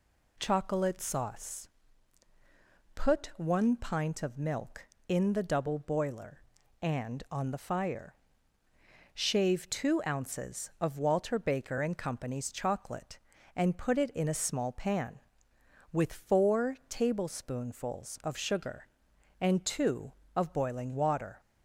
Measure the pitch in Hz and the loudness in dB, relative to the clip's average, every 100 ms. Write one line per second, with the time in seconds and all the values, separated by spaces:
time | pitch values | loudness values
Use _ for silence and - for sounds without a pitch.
0 | _ _ _ - - 190 190 190 185 185 | _ _ _ -10 0 2 2 2 2 0
1 | - 139 117 117 - - - _ _ _ | -4 -2 -4 -8 -12 -12 -14 _ _ _
2 | _ _ _ - - _ _ _ _ - | _ _ _ -20 -20 _ _ _ _ 2
3 | 269 311 - - 160 180 226 240 - 160 | 4 4 0 -4 2 4 4 2 0 0
4 | 156 156 143 127 151 131 120 - - _ | 0 -2 -6 -2 -2 -2 -6 -16 -20 _
5 | - 180 196 208 180 143 143 151 147 151 | 0 2 4 2 2 0 0 -4 0 0
6 | 147 110 107 147 - _ _ _ 170 143 | 0 -4 -12 -16 -20 _ _ _ 0 0
7 | 113 127 - 143 135 135 - 185 190 98 | -2 -6 -4 -4 -2 -4 -2 0 0 -4
8 | 87 _ _ _ _ _ _ _ _ - | -8 _ _ _ _ _ _ _ _ -20
9 | - - - 208 190 180 - - 277 320 | -18 -4 2 4 4 2 0 -2 2 2
10 | - 139 135 - 127 123 - - 165 143 | 0 -2 -4 -6 -8 -10 -12 -2 -2 2
11 | 147 165 - 226 165 135 - 131 151 175 | 2 2 2 -2 2 0 0 -2 -2 -2
12 | - 123 127 135 - - 185 202 - 120 | -4 -4 -4 -6 -6 -2 0 0 -4 -10
13 | - - _ - - - 180 180 - 254 | -10 -20 _ -20 -10 2 2 2 0 2
14 | 277 - 156 156 - 135 123 - 196 202 | 2 0 0 0 -2 -2 -4 -2 0 0
15 | 120 - _ _ _ _ _ - - 160 | -2 -8 _ _ _ _ _ -20 -4 0
16 | 160 - - 190 196 214 247 262 _ - | 0 -2 2 4 6 4 0 -4 _ 0
17 | 240 214 175 - - 127 123 - 123 95 | 0 2 -4 -6 -6 -6 -6 -6 -6 -6
18 | 127 - 156 135 - 196 131 - - _ | -10 -8 -6 -4 -2 -2 -2 -10 -18 _
19 | _ _ _ _ 185 185 - - 262 120 | _ _ _ _ 2 2 0 2 2 2
20 | 117 - - 175 175 151 131 123 127 131 | -6 -16 -4 -2 0 0 -2 -2 -4 0
21 | 151 147 107 - _ _ | 2 0 -4 -14 _ _